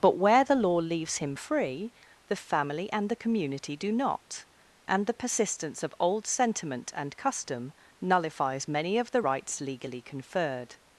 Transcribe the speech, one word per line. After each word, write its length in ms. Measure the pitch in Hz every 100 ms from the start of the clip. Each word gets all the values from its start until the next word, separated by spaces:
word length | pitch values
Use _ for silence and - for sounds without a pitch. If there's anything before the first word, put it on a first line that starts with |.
But 160 | 190 165
where 260 | 196 247
the 120 | 269
law 220 | 277 196 170
leaves 400 | 165 170 160 -
him 180 | 147
free, 600 | 139 - 302 165 131 214 - - - _
the 100 | 202
family 520 | - 160 143 147 196
and 160 | 214 208
the 100 | 233
community 560 | 233 226 147 139 -
do 160 | 147 202
not; 540 | 226 254 - _ - - _ - _ -
and 200 | 190 202
the 120 | 233
persistence 640 | 247 - 208 - 156 123
of 100 | 156 -
old 260 | 175 214
sentiment 680 | - - 240 208 156 123 -
and 220 | - 143 -
custom 560 | 269 - - 127 123 - - _
nullifies 680 | 185 180 160 - 139 135 -
many 280 | 147 165 220
of 140 | 240
the 120 | 254
rights 420 | 151 135 - -
legally 400 | 139 127 135 123
conferred. 760 | - 139 - 185 156 127 120 - _